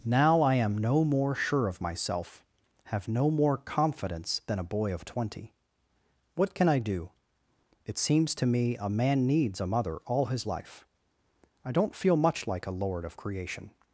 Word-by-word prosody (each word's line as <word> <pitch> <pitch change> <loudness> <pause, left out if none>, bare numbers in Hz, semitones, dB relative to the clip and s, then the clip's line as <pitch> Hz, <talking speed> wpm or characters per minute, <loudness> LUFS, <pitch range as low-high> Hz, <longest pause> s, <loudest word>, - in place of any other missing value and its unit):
Now 145 +7 +5
I 135 -3 +5
am 105 -4 +1
no 130 +9 +3
more 140 -2 +1
sure 135 -2 +1
of 90 - -6
myself, 85 0 -4 0.4
have 100 -4 -5
no 125 +6 +2
more 150 -2 +3
confidence 130 - -2
than 110 - -2
a 90 - -4
boy 105 +3 -2
of 90 - -7
twenty. 110 -2 -7 0.8
What 190 +3 0
can 180 - +4
I 150 -4 +5
do? 95 -7 -5 0.7
It - - -6
seems 155 +1 +3
to 130 - 0
me 120 0 +2
a 100 0 -5
man 125 +5 +2
needs 130 -9 +1
a 95 - -2
mother 95 -6 -1
all 135 +3 +1
his 125 -2 -4
life. - - -8 0.8
I 130 - -6
don't 185 +9 +2
feel 180 -3 +3
much 165 +2 +2
like 90 -2 -4
a 95 - -5
lord 95 -2 -4
of 85 -1 -12
creation." 95 -3 -8
120 Hz, 180 wpm, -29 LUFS, 100-145 Hz, 0.8 s, Now